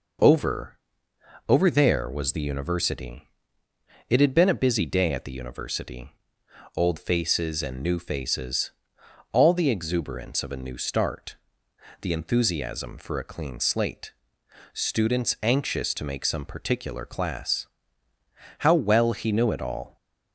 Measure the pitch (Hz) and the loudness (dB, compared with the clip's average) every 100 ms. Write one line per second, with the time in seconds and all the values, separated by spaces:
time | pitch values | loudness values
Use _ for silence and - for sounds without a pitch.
0 | _ _ 117 156 71 57 - _ _ _ | _ _ 6 6 2 -4 -8 _ _ _
1 | _ _ - - - 135 180 120 139 67 | _ _ -20 -14 2 4 4 4 4 2
2 | 58 71 71 82 71 69 71 87 - 69 | -2 -2 -2 -2 -2 -2 -2 -2 -2 -4
3 | 64 60 _ _ _ _ _ _ _ - | -8 -12 _ _ _ _ _ _ _ -20
4 | _ 127 139 135 185 123 131 113 78 90 | _ 2 4 6 4 4 2 2 0 2
5 | 90 65 - 65 62 60 58 - 69 62 | 2 0 -6 -8 -8 -8 -6 -6 -8 -10
6 | 65 _ _ _ _ - - - 87 85 | -14 _ _ _ _ -20 -8 0 0 0
7 | - 87 82 - 82 78 71 64 80 87 | 0 0 2 0 -2 -4 -6 -2 0 -2
8 | - 71 64 - 64 - - _ _ _ | -2 -4 -2 -4 -4 -4 -4 _ _ _
9 | - - _ 117 156 180 151 101 80 85 | -20 -20 _ 4 6 6 2 0 0 -2
10 | 69 62 57 - 67 65 64 64 - 110 | -2 -8 -6 -6 -4 -6 -6 -6 -4 0
11 | 87 - - - _ _ _ _ - - | -2 -4 -14 -18 _ _ _ _ -20 -10
12 | 92 80 80 120 98 80 58 57 62 53 | -4 -4 0 0 2 -2 -6 -6 -10 -12
13 | - 71 67 - 73 58 - 110 101 - | -6 -6 -6 -8 -6 -2 -2 0 -2 -6
14 | - _ _ _ _ - - - - - | -18 _ _ _ _ -20 -16 -6 -4 0
15 | 110 123 120 - 110 135 - - 62 - | 0 2 0 -2 0 0 0 -4 -2 -4
16 | 73 67 - 78 71 - - 131 - 60 | -4 -2 -2 -4 -6 -10 -2 -2 -2 -8
17 | 57 - 87 64 - - - _ _ _ | -8 -4 -4 -4 -4 -4 -6 _ _ _
18 | _ _ _ _ - - 147 170 101 110 | _ _ _ _ -20 0 4 4 6 4
19 | 117 107 113 107 120 76 64 57 - _ | 4 0 0 2 2 0 -4 -6 -10 _
20 | _ _ _ | _ _ _